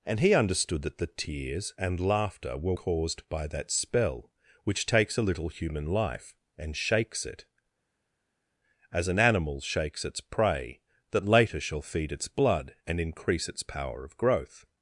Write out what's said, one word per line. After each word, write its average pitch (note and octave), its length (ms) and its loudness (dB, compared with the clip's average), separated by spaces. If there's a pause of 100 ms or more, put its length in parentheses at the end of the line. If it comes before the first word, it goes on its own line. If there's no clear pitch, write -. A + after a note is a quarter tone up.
And G#2+ 140 0
he F#3+ 140 6
understood F#2 480 4
that E2 160 -4
the F2 100 -2
tears C#2+ 680 -6
and F2+ 220 0
laughter F#2+ 580 0
were F2+ 160 0
caused E2 560 -2
by D#2 200 -4
that D2+ 220 -6
spell E2+ 600 -2 (340)
which - 200 -2
takes A2 320 4
a A#2 60 2
little E2 260 0
human D2+ 380 -6
life E2+ 480 -4 (200)
and D2+ 220 -8
shakes - 480 -2
it, - 200 -12 (1500)
as E2+ 160 0
an F#2 120 2
animal E2+ 420 4
shakes - 420 -4
its - 160 -8
prey D2 600 -2 (300)
that G2 160 0
later G#2+ 340 6
shall D2+ 220 -4
feed D#2 280 -2
its D2 160 -6
blood E2+ 460 2 (140)
and E2+ 100 0
increase E2 520 -2
its - 140 -10
power C2+ 420 -6
of C#2 100 -18
growth. - 500 0 (160)